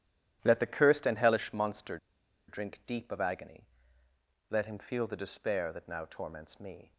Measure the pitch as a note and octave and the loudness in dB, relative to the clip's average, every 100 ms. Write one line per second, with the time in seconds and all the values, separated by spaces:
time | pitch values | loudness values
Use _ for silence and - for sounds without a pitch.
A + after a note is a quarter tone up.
0 | _ _ _ _ A#2+ A#2 A#2+ - C#3+ C#3+ | _ _ _ _ 4 4 2 6 6 6
1 | B2 A2 A#2+ A2 - G#2+ G#2+ G#2 - F2 | 2 4 4 4 0 -2 -2 -2 -8 -10
2 | _ _ _ _ - - G2+ - - A#2 | _ _ _ _ -14 -8 -8 -10 -8 -8
3 | - G2 F#2 F#2 D#2+ D#2+ - _ _ _ | -6 -4 -2 -2 -10 -18 -20 _ _ _
4 | _ _ _ _ _ A2 G#2+ G#2 - B2 | _ _ _ _ _ -2 -2 -8 -6 -4
5 | A2 G2 G2 - A2+ G2+ E2 E2+ - E2+ | -2 -4 -6 -4 -2 0 -2 -6 -8 -8
6 | D#2+ - E2+ D#2 D#2 - G2 F2 - | -8 -8 -8 -10 -14 -14 -14 -14 -20